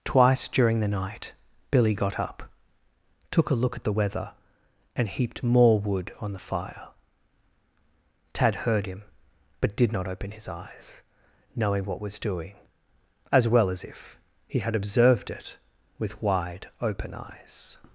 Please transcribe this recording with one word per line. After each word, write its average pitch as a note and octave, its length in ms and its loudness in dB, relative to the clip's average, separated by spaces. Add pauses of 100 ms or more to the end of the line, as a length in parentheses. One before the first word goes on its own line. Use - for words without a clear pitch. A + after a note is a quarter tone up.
Twice C3 440 4
during A#2 320 2
the G#2+ 80 0
night G2 460 -6 (360)
Billy A2+ 240 4
got G2 260 -2
up, - 240 -6 (840)
took - 200 2
a C#3 60 2
look A#2 200 0
at - 80 -12
the G#2 100 0
weather, G2 380 -2 (640)
and A#2+ 120 0
heaped - 380 -4
more A#2+ 340 6
wood G2+ 420 -2
on G2+ 120 -6
the G2 80 -8
fire. - 500 -8 (1500)
Tad A#2 220 2
heard G#2+ 300 -2
him, F#2+ 180 -10 (560)
but G#2 160 -2
did A2+ 160 2
not F#2 160 -2
open G2+ 240 -6
his - 160 -10
eyes, - 540 -12 (540)
knowing G2+ 280 0
what F#2+ 180 -4
was G2+ 180 -6
doing, F#2 360 -4 (760)
as A#2+ 160 6
well A2 220 4
as F2+ 140 -4
if - 360 -18 (260)
he B2+ 140 -2
had G#2+ 160 -2
observed A#2 540 4
it - 260 -12 (420)
with G#2+ 240 -6
wide F2+ 460 -2 (140)
open G#2 320 -4
eyes. - 640 -10 (160)